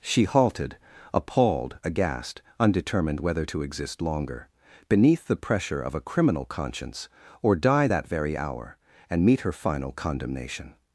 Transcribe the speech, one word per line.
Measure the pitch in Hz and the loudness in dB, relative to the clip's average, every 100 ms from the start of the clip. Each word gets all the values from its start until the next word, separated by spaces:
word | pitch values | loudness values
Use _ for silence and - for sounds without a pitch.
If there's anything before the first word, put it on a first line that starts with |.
She | - - | 0 2
halted, | 101 135 123 - 67 - _ - - | 4 4 2 0 -8 -10 _ -20 -4
appalled, | - - - 120 73 65 - | -4 0 2 2 2 -6 -8
aghast, | 90 85 87 64 - - _ _ | -6 -2 -2 -4 -10 -16 _ _
undetermined | 113 92 - 101 78 76 | 2 2 -2 -2 -2 -2
whether | 85 82 | -2 -4
to | 76 82 | -4 -6
exist | 73 71 71 - | -6 -8 -10 -6
longer | 82 76 69 62 - _ _ - _ | -4 -2 -4 -8 -16 _ _ -20 _
beneath | 101 131 165 - | 6 6 6 0
the | 107 | -4
pressure | - 104 - 71 | 0 -2 -2 -4
of | 65 | -4
a | 73 | -6
criminal | - - 160 78 67 | -4 2 2 2 -4
conscience, | - 69 - 65 - - _ - - | -6 -6 -8 -12 -12 -16 _ -20 -2
or | 110 | 2
die | 92 127 143 139 | 4 4 4 2
that | 87 - | 0 -2
very | 82 76 73 | -2 -2 -2
hour, | 73 62 57 - _ _ _ | -6 -8 -12 -18 _ _ _
and | 85 98 | 4 6
meet | 131 | 4
her | 98 | 2
final | - - 73 67 | -2 -4 -2 -6
condemnation. | - 85 69 64 65 62 - 71 - _ | -6 -4 -4 -6 -8 -8 -12 -14 -20 _